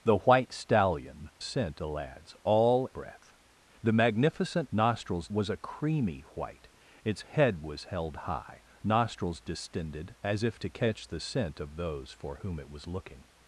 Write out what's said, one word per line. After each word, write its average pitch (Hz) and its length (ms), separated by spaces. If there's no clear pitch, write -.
"The 110 140
white 127 340
stallion," 90 760
scent 92 400
the 82 100
lads 73 560
all 117 460
breath. - 440
The 110 120
magnificent 123 760
nostrils 104 600
was 104 200
a 98 80
creamy 127 640
white. - 340
Its 107 180
head 113 400
was 76 220
held 82 320
high, - 460
nostrils 104 580
distended 82 840
as 101 180
if 113 180
to 95 100
catch - 380
the 80 120
scent 95 400
of 73 160
those 78 360
for 71 240
whom 85 240
it 69 100
was 73 160
looking. 87 400